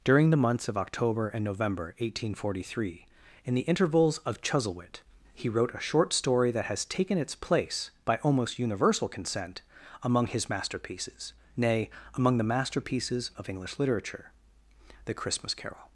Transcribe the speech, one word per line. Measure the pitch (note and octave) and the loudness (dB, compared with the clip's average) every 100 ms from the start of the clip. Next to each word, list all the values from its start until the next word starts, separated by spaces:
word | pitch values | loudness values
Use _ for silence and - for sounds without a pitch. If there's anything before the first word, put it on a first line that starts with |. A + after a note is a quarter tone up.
During | - C#3 D#3+ | 6 6 6
the | D#3 | 6
months | A#2 A#2+ - | 4 2 -2
of | G#2 | -4
October | F#2 - A#2 A2 G#2+ | -4 -2 0 0 -2
and | A2 | -2
November, | G#2 G2 A2 F2+ E2 - | -4 -2 -2 -2 -6 -6
eighteen | A#2 - A2 | -6 -4 -6
forty | G2 G#2 F#2+ F2+ | -4 -4 -4 -6
three, | - G2+ E2+ - _ - - | -4 -6 -6 -20 _ -20 -12
in | - | -2
the | B2 - | 0 2
intervals | E3+ F3+ D#3+ D#3+ D3+ | 2 4 6 6 4
of | - G#2+ | -6 -4
"Chuzzlewit," | - D3 G#2 F2 F2 - _ - - | 0 0 0 -6 -12 -20 _ -20 -20
he | - B2 | -6 -2
wrote | A2 A#2+ | 0 0
a | - - | -2 0
short | D3+ F3+ | 2 4
story | - C#3 B2 B2 | 2 2 4 4
that | A2+ | 2
has | - G2+ | -2 -4
taken | - - F#3 F#3+ | -4 -2 0 0
its | C3+ | -2
place, | - - E3 G2 - - _ | -6 0 0 2 -6 -8 _
by | - A#2 | -2 2
almost | D3 C3+ A2+ - | 4 4 2 -2
universal | A#2+ G2 F3 G#3+ G#2 | -4 2 2 2 -2
consent, | - F2+ G#2+ F2+ - _ - - - | -4 -6 -6 -8 -12 _ -20 -20 -6
among | B2 B2 | 2 2
his | A#2 A#2 - | 2 -2 -2
masterpieces, | G2+ - F#2 - F#2 - - - - _ | -4 -4 -8 -10 -10 -10 -10 -16 -16 _
nay, | - A#2 A2+ G#2+ - - | 0 2 2 -2 -8 -10
among | - B2+ B2 | 2 4 4
the | A2+ | 2
masterpieces | B2 C3 C#3+ - B2+ - B2 A#2 - | 0 -2 -4 -4 -4 -2 -4 -6 -10
of | G2+ | -10
English | F#2+ F#2 - | -8 -10 -2
literature: | C#3 G#2+ - - - _ _ _ _ _ - - | 0 0 -2 -12 -16 _ _ _ _ _ -20 -14
"The | - | -8
Christmas | G#2+ G2 - - | -6 -4 -4 -6
Carol." | - - - - | -8 -8 -14 -20